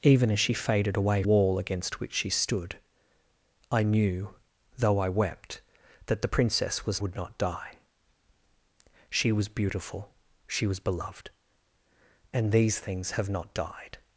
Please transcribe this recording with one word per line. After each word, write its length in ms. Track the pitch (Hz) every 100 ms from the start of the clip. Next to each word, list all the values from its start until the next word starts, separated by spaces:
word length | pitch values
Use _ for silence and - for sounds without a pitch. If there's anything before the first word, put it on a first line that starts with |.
Even 280 | 151 135 117
as 80 | 104
she 140 | -
faded 440 | 117 - 104 101 98
away 260 | 101 101
wall 360 | 98 104 95 95
against 420 | 92 92 - -
which 140 | 117
she 160 | - 98
stood, 460 | - - 107 85 - _ _ _ _ _ _ _ _ _
I 140 | 117
knew, 500 | 107 107 104 90 98 - _ _ _ -
though 200 | 113 101
I 100 | 92
wept, 520 | 95 95 - - - _ _ _ - -
that 160 | -
the 60 | 107
princess 600 | - 117 - 95 - -
was 160 | 95
would 160 | 101 90
not 220 | 87 -
die. 400 | 92 85 - - _ _ _ _ _ _ _ _ _ _ _ _ _
She 240 | - 117
was 160 | 104 104
beautiful, 640 | - 98 95 - - 101 _ _ _ -
she 200 | - 104
was 140 | 92
beloved; 500 | - 87 - - - _ _ _ _ _ _ _ _ _ _
and 200 | 127 110
these 260 | 113 110 -
things 340 | - 92 92
have 180 | - 101
not 240 | 98 -
died. 440 | - 78 - - - _